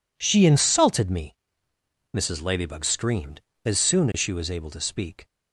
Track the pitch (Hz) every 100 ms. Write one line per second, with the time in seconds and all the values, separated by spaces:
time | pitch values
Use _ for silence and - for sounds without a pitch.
0 | _ _ - 214 175 143 - - 311 -
1 | 95 90 78 _ _ _ _ _ _ _
2 | _ 98 - 80 85 92 82 76 - -
3 | 113 113 69 73 _ _ 117 101 - 185
4 | 143 90 - 87 82 87 78 80 - -
5 | 87 - - _ _